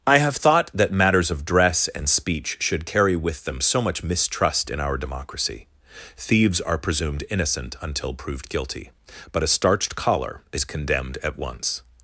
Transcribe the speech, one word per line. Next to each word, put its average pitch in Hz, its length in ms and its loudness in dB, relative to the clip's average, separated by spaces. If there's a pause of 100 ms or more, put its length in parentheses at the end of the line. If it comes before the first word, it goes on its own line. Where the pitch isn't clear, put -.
I 139 100 8
have 143 180 4
thought 160 400 4
that 98 200 2
matters 95 360 4
of 73 140 -4
dress 90 460 4
and 73 180 -6
speech - 540 -2
should 82 240 -2
carry 98 320 4
with 80 260 -2
them 67 160 -6
so - 220 2
much 90 200 -2
mistrust - 680 0
in 69 100 -4
our 71 180 -2
democracy; 65 720 -8 (480)
thieves 110 460 2
are 82 160 0
presumed 76 520 -2
innocent 76 520 -2
until 69 320 -6
proved 67 340 -10
guilty, - 440 -6 (420)
but 80 100 0
a 82 40 0
starched - 480 2
collar 65 460 -2 (120)
is 71 100 -2
condemned 69 580 -4
at 76 160 -4
once. - 440 -6 (220)